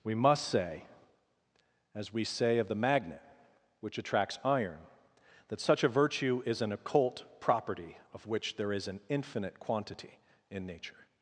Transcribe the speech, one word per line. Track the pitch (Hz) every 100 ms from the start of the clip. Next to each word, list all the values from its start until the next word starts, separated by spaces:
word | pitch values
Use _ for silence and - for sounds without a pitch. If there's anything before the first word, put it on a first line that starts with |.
We | 110
must | 110 135 147 -
say, | 113 87 78 - - _ _ _ _ _ _ _ _ _
as | 107 104
we | 110
say | 104 - 117 117
of | 98
the | 104
magnet | 123 139 87 76 - - _ _ _ _
which | 107 -
attracts | - 110 98 -
iron, | 131 139 95 78 80 - _ _ - - _
that | 107
such | - 151
a | 143
virtue | 120 147 - 131 123 120
is | 113
an | 110
occult | 101 - 147 127 - - -
property | - 117 - 92 82 - -
of | - 104
which | 110 - -
there | 104
is | 101 98
an | 95 -
infinite | 143 135 113 95 -
quantity | - 110 101 98 - - _ _ _
in | 98 92
nature. | 85 - - - _